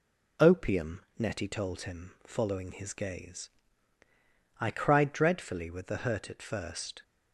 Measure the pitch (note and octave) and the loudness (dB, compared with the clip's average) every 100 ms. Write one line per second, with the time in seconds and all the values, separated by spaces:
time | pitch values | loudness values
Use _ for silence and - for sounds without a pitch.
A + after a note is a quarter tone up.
0 | _ _ _ - D#3+ F3+ - F#2 D#2 F#2 | _ _ _ 8 8 8 4 0 -2 -10
1 | _ - G#2+ - G2 - F#2+ F2+ - F2 | _ -4 -4 -2 -6 -4 -4 -4 -8 -10
2 | F2+ - - - A2 F#2+ F#2 - G2+ - | -14 -20 -8 -2 -2 -2 -6 -10 -12 -6
3 | G2 F2 F2+ F2 - _ _ _ _ _ | -6 -8 -12 -16 -16 _ _ _ _ _
4 | _ _ _ _ _ _ A2+ - - D3 | _ _ _ _ _ _ -6 -2 4 6
5 | D3 - D#3+ F3+ - F2+ E2 F2+ - G#2 | 4 2 2 2 -4 -8 -6 -8 -6 -4
6 | B2 G2+ - - - G#2+ E2+ - - - | -2 -2 -6 -14 -8 -6 -6 -10 -10 -14
7 | _ _ _ | _ _ _